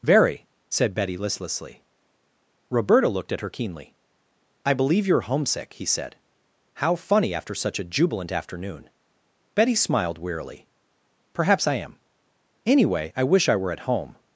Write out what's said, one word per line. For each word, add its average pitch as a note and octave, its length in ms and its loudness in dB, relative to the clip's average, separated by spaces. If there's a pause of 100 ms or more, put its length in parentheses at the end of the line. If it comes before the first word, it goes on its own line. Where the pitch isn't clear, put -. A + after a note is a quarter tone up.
"Very," B2+ 440 4 (220)
said G#2+ 260 0
Betty F#2+ 200 -2
listlessly. F2+ 680 -8 (880)
Roberta E3+ 360 4
looked F#2+ 240 -4
at G2 100 -4
her G2+ 80 -6
keenly. F2 460 -10 (720)
"I C#3 80 2
believe C#3+ 320 2
you're E3+ 160 4
homesick," C3 520 -4
he - 120 -10
said. C#2 300 -4 (600)
"How E3 200 0
funny E3+ 380 0
after E2+ 200 -6
such - 240 -4
a G2 60 -6
jubilant G2 480 -2
afternoon." F2 580 -6 (640)
Betty A#3 220 2
smiled F2+ 420 0
wearily. E2 500 -8 (680)
"Perhaps F3 340 2
I C#3+ 80 0
am. E2+ 240 -8 (680)
Anyway, G#2 500 4
I C3 80 0
wish F3 240 2
I A#2+ 80 4
were F#2+ 160 -2
at E2 100 -6
home." D#2+ 340 -4 (200)